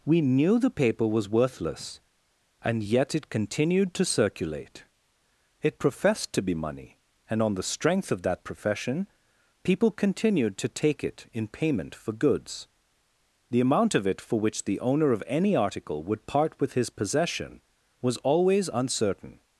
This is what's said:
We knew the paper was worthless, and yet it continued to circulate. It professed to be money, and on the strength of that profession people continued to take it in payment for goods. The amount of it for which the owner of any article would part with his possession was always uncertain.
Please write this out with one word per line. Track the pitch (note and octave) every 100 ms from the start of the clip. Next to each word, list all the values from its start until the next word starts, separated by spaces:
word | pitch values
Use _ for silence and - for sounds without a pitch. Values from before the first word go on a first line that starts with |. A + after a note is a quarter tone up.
We | C#3 E3
knew | C#3 C3 D#3+ A#3+
the | B3+
paper | - B2 A2 A2
was | A2 G2
worthless, | A2 B2+ - E2 C2+ - - _ _ _ _ _ _
and | A#2+ A2+
yet | G2+ A#2+ C#3+ D#3+
it | -
continued | A2+ G#2 - D#3 F3+ G3 -
to | F#3
circulate. | - G#2 - E2+ D2 - - - _ _ _ _ _ _ _
It | D3+ -
professed | C#3+ - F#3+ A3 -
to | -
be | F#2+
money, | E2 D#2 C#2 B1+ _ _ _ _
and | A2
on | A2
the | F#2+
strength | - - D3+ F#3+ -
of | G2+
that | F2+ F2
profession | - F2 G#2+ G2+ - D3 G3 _ _ _ _ _
people | - F#3 A3+
continued | - G3+ F3+ A3 F#3 A2 G2+
to | B2
take | - D3+ C#3+
it | - - -
in | A2+ G#2+
payment | - D#3+ A#2+ C#2+ -
for | -
goods. | A2 D3 F2 - - - _ _ _ _ _ _ _ _
The | A#2
amount | B2+ D#3+ A3+ C3+
of | G2
it | F#2
for | - A2+
which | G#2+ - -
the | G2
owner | A#2+ C#3+ D3+
of | A2 -
any | D3 G3+ D#3+
article | G2+ - - D2+
would | E2 A2 -
part | C#3+ D#3 -
with | C3+
his | B2+ A#2
possession | - G2+ C#3 E3+ - C#2 B1 _ _ _ _
was | B2 A#2
always | C3 D#3+ F3+ G3 F#3
uncertain. | A#2+ C3 - G#2 F2+ C2 - _